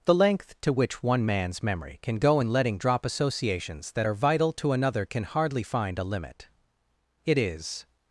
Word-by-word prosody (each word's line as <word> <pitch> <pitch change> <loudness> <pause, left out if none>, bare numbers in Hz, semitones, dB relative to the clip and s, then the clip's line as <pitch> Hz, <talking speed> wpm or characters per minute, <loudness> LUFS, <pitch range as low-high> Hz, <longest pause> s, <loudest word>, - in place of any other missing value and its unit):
The 175 - +7
length 200 +1 +3
to 150 - +2
which 130 -2 0
one 125 -2 +2
man's 95 -3 -1
memory 85 -11 -4
can 115 - -3
go 145 +6 +5
in 120 -5 +1
letting 120 -4 +2
drop 125 +3 +1
associations 105 - -2
that 110 -2 0
are 105 - +1
vital 160 +8 +3
to 150 -3 -1
another 130 -6 0
can 115 +3 -4
hardly 140 0 -1
find 105 -5 -3
a 95 - -2
limit. 95 -3 -8 0.8
It 155 -3 +4
is 80 - -3
120 Hz, 185 wpm, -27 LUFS, 95-140 Hz, 0.8 s, The